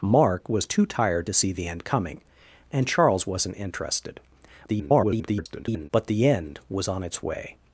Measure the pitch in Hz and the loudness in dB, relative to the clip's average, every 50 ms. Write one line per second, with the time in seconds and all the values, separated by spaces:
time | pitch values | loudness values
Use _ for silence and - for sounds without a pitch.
0 | 92 98 117 143 156 104 90 90 _ - 113 104 - - - - 208 - - - | 2 4 6 6 6 4 2 -2 _ -2 -2 -2 -2 0 2 0 0 2 2 0
1 | 113 98 85 87 85 - 98 - - 95 90 90 87 85 85 85 - - - 123 | 0 2 2 0 -2 0 0 0 0 0 -2 -4 -6 -6 -8 -8 -4 -2 -2 -2
2 | 92 78 - - _ _ _ _ - - - _ _ _ - 139 127 - - - | -2 -2 -8 -12 _ _ _ _ -20 -20 -20 _ _ _ -2 -2 -2 0 4 4
3 | 170 135 98 92 - 98 92 87 - 92 95 - 101 92 - - - 71 - - | 4 6 4 2 0 -4 -4 -4 -4 -6 -6 -6 -8 -8 -6 -6 -6 -6 -6 -6
4 | _ - - - _ _ _ _ - - - - - - 110 104 - - 147 135 | _ -10 -16 -16 _ _ _ _ -20 -20 -20 -20 -6 -4 -2 -2 2 4 4 4
5 | 107 107 104 110 - - 104 101 - - - - - 117 110 - 76 73 - 110 | 6 4 0 0 0 -2 -4 -4 -4 -8 -14 -8 -6 -4 -4 -4 -4 0 0 0
6 | - - 107 107 117 143 135 92 82 73 - - _ _ 98 98 92 - 92 95 | 2 2 0 4 4 4 4 2 -2 -8 -12 -16 _ _ -6 -4 -2 -2 -4 -4
7 | 92 85 - - - 85 - - - - - _ _ _ | -4 -6 -8 -6 -6 -6 -6 -6 -8 -14 -18 _ _ _